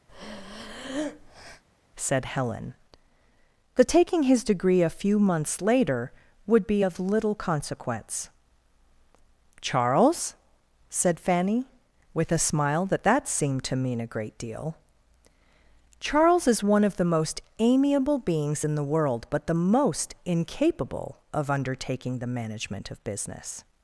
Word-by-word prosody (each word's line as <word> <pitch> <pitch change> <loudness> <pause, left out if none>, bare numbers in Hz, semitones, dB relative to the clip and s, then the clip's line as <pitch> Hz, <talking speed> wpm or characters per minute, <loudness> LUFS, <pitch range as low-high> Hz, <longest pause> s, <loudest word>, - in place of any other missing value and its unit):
said - - 0
Helen. - - -5 1.0
"The 255 - +7
taking 340 +2 +4
his 260 -4 +4
degree 185 -4 +3
a 165 - +4
few 200 +6 0
months 175 -6 +1
later 185 - +2 0.4
would 225 -3 +4
be 205 -1 +2
of 185 -2 0
little 210 +3 0
consequence." 145 - -5 1.3
"Charles?" 160 - +2 0.5
said 175 -4 +1
Fanny 195 +8 0 0.4
with 165 0 -2
a 165 - +2
smile 150 +3 +2
that 165 -5 -2
that 270 +9 +3
seemed 135 - 0
to - - -2
mean 130 -2 -2
a 115 - -7
great 110 -1 -8
deal. 125 +7 -9 1.2
"Charles 335 +2 +4
is 225 -4 +4
one 210 +1 +5
of 205 -3 +1
the 180 - +1
most 160 -2 0 0.2
amiable 275 +4 +4
beings 155 - -2
in 150 0 -1
the 145 - -2
world, 140 -6 -1
but 150 - -3
the 165 - +1
most 215 +11 +2
incapable 180 - -2
of 150 -1 -2
undertaking 130 -2 -4
the 125 - -7
management 115 -3 -7
of - - -15
business." - - -8
170 Hz, 125 wpm, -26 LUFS, 145-220 Hz, 1.3 s, The